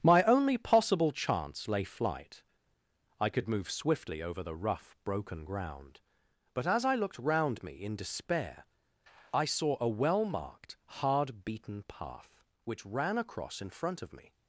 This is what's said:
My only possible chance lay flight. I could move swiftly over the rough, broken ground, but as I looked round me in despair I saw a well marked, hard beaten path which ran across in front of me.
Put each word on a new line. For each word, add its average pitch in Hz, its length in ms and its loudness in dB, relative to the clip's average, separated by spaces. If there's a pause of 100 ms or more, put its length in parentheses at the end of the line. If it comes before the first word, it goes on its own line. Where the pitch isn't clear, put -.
My 175 200 10
only 269 340 6
possible 185 560 4
chance 80 560 -4
lay 101 160 2
flight. 85 580 -4 (800)
I 107 80 2
could 113 220 0
move 104 200 0
swiftly - 520 -2
over 87 200 -4
the 82 140 -6
rough, 95 480 -4
broken 98 400 -4
ground, 76 560 -8 (540)
but 123 120 -2
as 226 200 2
I 262 80 2
looked 208 240 -2
round 147 440 0
me 78 120 -10
in 101 220 -6
despair 98 680 -6 (680)
I 143 100 2
saw 147 360 0
a 120 80 2
well 147 360 2
marked, 90 600 -6
hard 135 580 0
beaten 104 400 -6
path - 580 -12 (220)
which 113 220 -8
ran 143 320 -2
across 233 420 -8
in 98 100 -8
front 170 320 -6
of 87 120 -12
me. - 180 -20 (160)